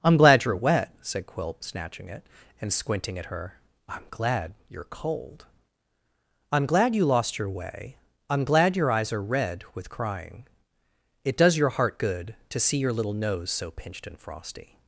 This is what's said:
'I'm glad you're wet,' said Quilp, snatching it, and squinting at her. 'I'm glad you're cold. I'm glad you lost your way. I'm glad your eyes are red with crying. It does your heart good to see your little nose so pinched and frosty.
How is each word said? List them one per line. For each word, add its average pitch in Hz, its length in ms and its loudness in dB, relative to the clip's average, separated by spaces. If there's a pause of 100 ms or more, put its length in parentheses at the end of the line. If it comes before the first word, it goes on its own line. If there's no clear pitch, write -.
'I'm 165 140 8
glad 143 280 10
you're 110 100 0
wet,' 120 460 0
said - 260 -6
Quilp, 82 360 -8
snatching 90 460 -10
it, 107 160 -12 (340)
and 104 140 -4
squinting 98 460 -4
at 85 80 -10
her. 87 320 -10 (280)
'I'm - 240 -12
glad 113 420 -2 (160)
you're - 160 -12
cold. - 640 -8 (1040)
I'm 143 140 2
glad 202 300 4
you 202 100 4
lost 123 340 2
your 101 100 -2
way. 92 480 -10 (320)
I'm 143 160 2
glad 165 320 4
your 147 140 2
eyes 110 200 0
are 107 120 -2
red 104 400 -4 (100)
with - 160 -10
crying. 92 580 -8 (760)
It 135 120 -2
does 170 200 6
your 147 120 2
heart 123 300 -2
good 92 360 -2 (160)
to - 80 -4
see - 180 0
your 131 160 0
little 107 200 -2
nose 104 380 -2
so 85 200 -6
pinched - 360 -12
and 82 100 -12
frosty. - 600 -14 (100)